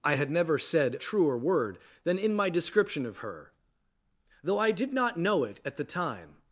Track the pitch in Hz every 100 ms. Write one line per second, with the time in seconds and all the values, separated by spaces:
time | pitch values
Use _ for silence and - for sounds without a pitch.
0 | 143 139 139 165 160 143 - 160 131 120
1 | - 214 156 123 143 175 110 92 - -
2 | 170 185 214 208 190 170 - 208 202 151
3 | 123 98 110 82 73 _ _ _ _ _
4 | _ _ _ _ 151 202 220 180 262 262
5 | 240 165 185 196 113 101 139 - 143 180
6 | 165 101 78 76 _